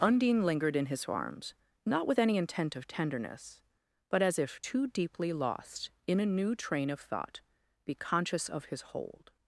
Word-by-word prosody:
Undine 240 0 +6
lingered 155 -3 +2
in 140 -1 +2
his 135 -2 -3
arms, - - -4 0.3
not 160 - +2
with 275 - +4
any 225 -4 +6
intent 170 -3 -1
of 130 - -10
tenderness, 140 -9 -4 0.5
but 190 - +3
as 180 -4 +4
if 140 -3 -2
too 265 +2 0
deeply 170 -6 -1
lost 130 -7 -3 0.2
in 180 +2 +4
a 210 - +3
new 200 +4 +2
train 145 -10 -1
of 145 - -4
thought - - -6 0.4
be 145 - -3
conscious 175 +2 0
of 150 -1 -6
his 140 -3 -7
hold. - - -10
170 Hz, 175 wpm, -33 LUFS, 145-200 Hz, 0.5 s, Undine